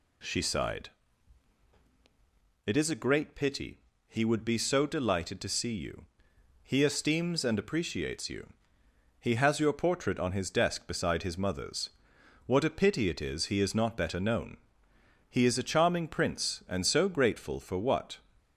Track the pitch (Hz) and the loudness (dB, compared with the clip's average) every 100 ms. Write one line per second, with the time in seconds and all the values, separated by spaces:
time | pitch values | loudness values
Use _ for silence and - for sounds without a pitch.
0 | _ _ - 92 - 73 60 50 - _ | _ _ -6 -4 -2 -2 -2 -6 -12 _
1 | _ _ _ - _ _ _ _ _ _ | _ _ _ -20 _ _ _ _ _ _
2 | _ _ _ _ _ _ - 110 156 139 | _ _ _ _ _ _ 0 2 2 0
3 | 120 147 - - 139 139 - - _ _ | 2 2 0 -2 -2 -2 -10 -12 _ _
4 | _ 110 113 113 110 117 - 139 147 160 | _ 0 2 2 2 0 2 0 2 0
5 | 117 87 85 92 104 - 120 107 65 - | 2 0 -2 -8 -4 -4 -4 -6 -8 -12
6 | - _ _ _ _ _ - 131 143 - | -20 _ _ _ _ _ -2 2 2 2
7 | - 160 170 170 123 107 - 156 170 95 | 0 0 0 -2 0 0 0 -4 -4 -4
8 | 69 60 - 55 - - _ _ _ _ | -4 -6 -8 -10 -14 -20 _ _ _ _
9 | _ _ 120 117 143 143 151 143 175 175 | _ _ -2 2 2 4 0 2 0 0
10 | - 90 90 98 92 117 95 - - 85 | -2 0 -2 -2 -2 2 2 0 -8 -2
11 | 87 85 92 85 98 78 50 - - _ | 0 0 -2 -2 -4 -4 -8 -8 -10 _
12 | _ _ - - - 135 151 - 196 156 | _ _ -20 -18 0 2 2 2 2 4
13 | 95 78 69 78 - 101 98 110 113 - | 0 0 -4 -4 0 2 2 2 0 0
14 | 85 87 101 113 65 - _ _ _ _ | -2 0 0 0 -4 -14 _ _ _ _
15 | _ _ _ 127 123 123 - 156 175 175 | _ _ _ 4 4 4 0 4 4 2
16 | 160 - 135 67 - - - 92 90 147 | -4 0 -2 0 -6 -6 -4 0 2 2
17 | 196 160 120 - - 67 - 92 120 104 | 2 4 2 2 -6 -8 -4 -2 0 0
18 | - - _ _ _ | -2 -18 _ _ _